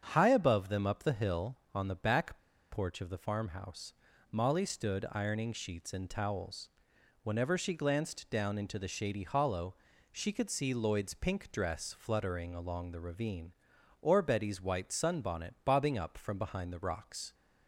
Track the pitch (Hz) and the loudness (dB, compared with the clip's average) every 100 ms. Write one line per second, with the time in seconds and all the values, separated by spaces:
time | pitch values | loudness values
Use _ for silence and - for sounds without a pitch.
0 | - 151 208 262 151 104 95 104 98 101 | 2 6 8 8 8 6 4 2 2 2
1 | 160 104 104 85 104 131 _ 98 98 92 | 0 2 2 2 -2 -6 _ -4 -2 -2
2 | 107 131 - - _ _ _ - 92 - | 2 2 0 -14 _ _ _ -4 -4 -4
3 | 87 92 - 107 107 95 95 - - _ | -8 -6 -4 -4 -4 -8 -12 -12 -16 _
4 | _ _ _ 107 123 165 196 - 110 98 | _ _ _ 0 2 2 0 -2 0 0
5 | - 104 104 107 113 113 - 85 - 95 | -2 -2 0 0 -2 -6 -8 -10 -8 -8
6 | 92 - 104 98 87 - - _ _ _ | -6 -2 -2 -2 -6 -12 -16 _ _ _
7 | _ _ 110 107 127 180 - 165 143 143 | _ _ -2 0 2 0 0 0 2 2
8 | 156 - - 113 101 104 101 104 95 - | 0 -8 -4 0 0 -2 -2 -4 -4 -2
9 | 101 101 90 139 143 90 90 - _ _ | -4 -4 0 2 2 0 -4 -8 _ _
10 | _ - 208 208 226 - 135 120 107 104 | _ -4 -4 -2 -2 0 0 2 2 2
11 | 98 - 180 190 - - 90 80 - - | 0 -2 -2 -2 -4 -2 -2 -2 -6 -10
12 | - 107 98 87 85 87 87 87 87 82 | -2 0 0 -2 -4 -6 -4 -4 -6 -8
13 | 87 87 113 92 82 - _ - _ _ | -8 -4 -4 -4 -10 -16 _ -20 _ _
14 | - 196 151 113 107 92 92 92 92 - | 4 4 6 2 2 -4 -2 -2 -2 -2
15 | 165 175 98 82 82 - - 139 147 123 | 0 0 -2 -4 -6 -4 2 4 4 0
16 | 82 - - 98 98 98 90 85 92 90 | -4 -6 -6 -4 -4 -4 -6 -4 -4 -4
17 | - - - _ _ _ | -8 -12 -12 _ _ _